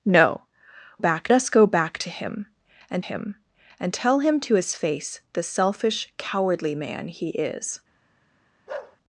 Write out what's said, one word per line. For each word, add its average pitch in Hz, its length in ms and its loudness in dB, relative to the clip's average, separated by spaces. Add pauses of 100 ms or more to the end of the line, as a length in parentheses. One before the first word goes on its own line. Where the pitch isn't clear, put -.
No; 165 360 4 (560)
back 160 340 -2
us 254 180 4
go 214 180 8
back 165 320 0
to 170 120 -8
him - 360 -8 (440)
and 180 140 -4
him - 360 -8 (440)
and 185 140 -4
tell 262 260 2
him 302 220 2
to 233 140 2
his 185 200 0
face - 460 -4 (120)
the 170 100 -4
selfish 202 760 -2
cowardly 170 580 -2
man - 320 -8
he 170 220 -8
is." - 500 -4 (1400)